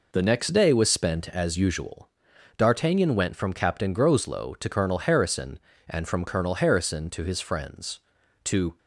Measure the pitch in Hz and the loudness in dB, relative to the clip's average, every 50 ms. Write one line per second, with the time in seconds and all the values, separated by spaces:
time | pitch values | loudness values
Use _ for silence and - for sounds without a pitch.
0 | _ _ - 92 90 104 120 120 - - 90 214 208 165 135 113 110 - - - | _ _ -2 0 2 2 2 2 0 0 2 4 4 6 6 4 4 2 2 0
1 | - 85 80 85 - - - 90 87 85 80 87 98 92 85 76 65 - - - | 0 0 0 -2 -6 -6 -4 -2 -2 -2 0 2 2 2 0 -2 -8 -10 -14 -18
2 | - _ _ _ _ _ _ - - - _ - 113 113 120 - - 160 180 196 | -20 _ _ _ _ _ _ -20 -20 -20 _ 2 4 4 4 4 2 0 2 2
3 | 190 160 123 98 90 82 - - - 95 92 - - 87 - - 104 98 90 101 | 2 2 2 2 0 0 -2 -4 -4 -4 -2 0 0 0 0 0 -4 -2 0 2
4 | 131 170 156 120 - - 65 50 55 65 - _ - - - 104 98 95 92 87 | 4 4 4 2 0 -4 -8 -8 -8 -10 -10 _ -10 -4 -2 -2 0 0 -2 -2
5 | - - 165 143 95 - - - 65 67 76 - _ _ _ _ _ - - 82 | 0 2 2 2 2 0 -2 -6 -6 -10 -12 -16 _ _ _ _ _ -8 -6 -6
6 | 82 - - 90 87 - - 95 87 90 90 - 170 170 120 90 - - - 78 | -4 -2 -4 -4 -4 -2 -2 -2 0 0 -2 0 2 4 4 2 2 -2 -6 -6
7 | 80 85 - - 80 90 92 - - - 92 80 69 - - - - - - - | -6 -8 -6 -6 -4 -4 -4 -6 -4 -4 -6 -6 -6 -10 -14 -12 -12 -12 -12 -14
8 | _ _ _ _ _ _ _ _ _ - - 98 90 85 - _ _ | _ _ _ _ _ _ _ _ _ -2 0 0 0 0 -4 _ _